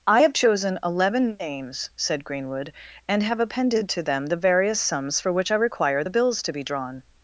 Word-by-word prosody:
"I - - +7
have 315 - +7
chosen 200 -7 +2
eleven 195 +7 +1
names," 135 -4 -7
said 150 -4 -1
Greenwood; 135 +1 -7 0.4
"and 205 +1 +2
have 230 +2 -1
appended 230 -2 0
to 175 -2 -1
them 140 -1 -2
the 175 +3 -1
various 190 +4 +3
sums 140 -6 0
for 185 - 0
which 185 +2 0
I - - +4
require 150 -11 +1
the 170 - -4
bills 235 +2 +1
to 165 - -2
be 145 -3 -8
drawn. 130 -1 -6
180 Hz, 200 wpm, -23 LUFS, 140-220 Hz, 0.4 s, I